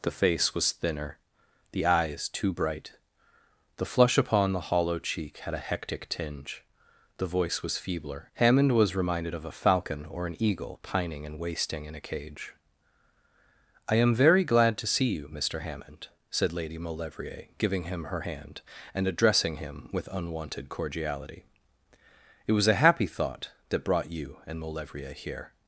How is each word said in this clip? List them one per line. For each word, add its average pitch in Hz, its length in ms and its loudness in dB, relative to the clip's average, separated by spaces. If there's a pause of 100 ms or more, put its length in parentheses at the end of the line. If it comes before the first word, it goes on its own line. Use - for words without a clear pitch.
The 87 80 0
face 85 440 2
was - 160 0
thinner, 73 480 -4 (540)
the 82 120 0
eyes 82 420 2
too - 240 -2
bright, 78 420 -4 (840)
the - 80 0
flush - 320 4
upon 101 340 4
the 90 180 -2
hollow 85 280 2
cheek - 460 -6
had 80 100 -4
a 78 80 -4
hectic - 480 -6
tinge, 73 540 -8 (560)
the 95 80 0
voice 87 340 0
was - 160 -4
feebler. 73 580 -6
Hammond 131 360 6
was 107 240 4
reminded 85 400 0
of 80 100 -8
a 80 60 -8
falcon 87 580 2
or 90 160 -4
an 85 140 -6
eagle 104 420 0
pining 82 420 -4
and 76 140 -8
wasting 80 480 -4
in 76 80 -10
a 76 80 -12
cage. 76 540 -10 (1300)
'I 110 60 4
am 117 200 6
very 165 280 6
glad 117 360 4
to - 80 -6
see 123 260 2
you, 73 160 -6
Mister 76 300 -4
Hammond,' 76 480 -10 (240)
said 90 200 2
Lady 82 280 -6
Maulevrier, 80 680 -8 (100)
giving 95 240 2
him 87 220 -6
her 85 160 -4
hand, 78 420 -8 (340)
and 98 100 0
addressing 95 520 2
him 73 360 -10
with 92 200 -2
unwonted 80 560 -6
cordiality. 76 760 -6 (1040)
'It 110 60 4
was 104 160 6
a 104 140 4
happy 160 240 6
thought - 420 -4 (220)
that 76 140 0
brought 85 280 2
you 71 240 -6 (100)
and 80 140 -6
Maulevrier 76 520 -8
here. - 380 -10 (160)